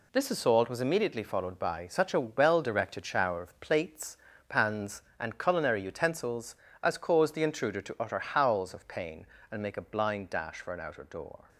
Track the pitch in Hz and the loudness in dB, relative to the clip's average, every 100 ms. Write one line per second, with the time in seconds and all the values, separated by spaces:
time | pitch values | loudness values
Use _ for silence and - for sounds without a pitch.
0 | _ 127 139 220 135 113 117 120 127 190 | _ 0 0 0 4 4 4 0 0 2
1 | 190 123 104 98 90 92 95 85 90 - | 0 -2 -4 -2 -4 -4 -4 -4 -4 -2
2 | 185 175 117 120 151 170 127 101 95 - | 0 0 0 4 6 6 2 0 0 -6
3 | - 113 92 87 87 _ - 156 160 - | -2 0 0 -2 -8 _ 0 0 0 -8
4 | - - - - _ 131 107 107 101 - | -14 -14 -20 -20 _ 2 2 0 -6 -10
5 | _ _ 117 - 180 180 143 107 95 - | _ _ -8 0 2 4 2 2 -2 0
6 | 165 160 123 117 117 - - - 170 - | -2 0 -6 -6 -10 -18 -20 -2 -2 0
7 | - 165 156 160 156 151 117 98 - - | 4 6 6 2 -2 0 -2 -2 -8 -6
8 | 110 101 - 147 135 104 92 87 - - | -4 -4 -2 2 4 2 -2 -10 -10 -8
9 | 85 80 87 - - 110 104 101 90 107 | -8 -12 -18 -20 -12 -6 -4 -6 -6 0
10 | 107 104 95 90 80 - - 87 80 76 | 0 0 -4 -4 -4 -10 -10 -8 -8 -12
11 | 69 85 71 - - | -12 -12 -12 -14 -20